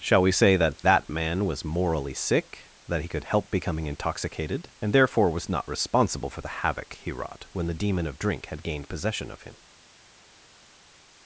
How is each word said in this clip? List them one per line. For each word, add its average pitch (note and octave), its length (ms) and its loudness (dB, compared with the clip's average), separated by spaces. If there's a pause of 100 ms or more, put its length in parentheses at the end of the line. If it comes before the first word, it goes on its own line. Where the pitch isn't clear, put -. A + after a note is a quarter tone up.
Shall G2 200 6
we F#2+ 80 6
say G2 260 6
that D#2+ 220 2
that F#2 300 4
man E2 360 -2
was D#2 180 -4
morally D#2+ 520 -2
sick, - 560 -2 (160)
that E2 160 -2
he D#2 40 -8
could D2+ 180 -6
help - 260 0
becoming E2 340 -2
intoxicated, D#2+ 840 -6 (120)
and G#2 120 0
therefore B2 360 6
was E2 180 -2
not E2+ 200 -4
responsible - 640 0
for - 100 -12
the - 60 -10
havoc - 460 -4
he - 180 -8
wrought - 420 -10
when F2 140 -2
the E2+ 80 -2
demon F2+ 320 0
of D2 120 -6
drink G2+ 280 -4
had D#2 160 -10
gained D2 260 -6
possession E2 420 -6
of - 120 -16
him? F#2 140 -16 (1700)